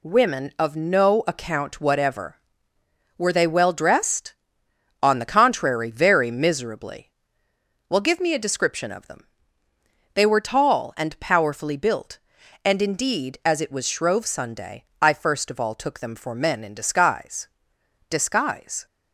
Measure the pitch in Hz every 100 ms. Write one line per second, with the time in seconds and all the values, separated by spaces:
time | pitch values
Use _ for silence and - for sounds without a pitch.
0 | 156 220 226 135 139 - 156 156 160 190
1 | 196 214 - - - 151 143 - 147 143
2 | 139 107 85 _ _ _ _ _ _ _
3 | _ - 180 175 170 170 180 170 160 269
4 | - - - _ _ _ _ _ _ _
5 | 139 131 117 208 247 226 143 120 117 113
6 | 180 180 120 120 165 147 120 110 - 110
7 | _ _ _ _ _ _ _ _ _ 196
8 | 208 339 349 294 214 - 160 - 113 95
9 | - - _ _ _ _ _ _ _ _
10 | _ 196 208 214 - 262 285 156 120 -
11 | 156 - - 175 156 139 151 143 214 180
12 | - - _ _ - _ 196 196 202 190
13 | 262 202 131 - 165 156 160 135 - -
14 | 170 202 226 - 120 113 90 104 _ _
15 | 151 147 160 143 - 131 113 113 147 -
16 | 117 113 127 117 156 120 107 107 - -
17 | 175 113 - - - _ _ _ _ _
18 | _ 156 - 208 285 - - - - _
19 | _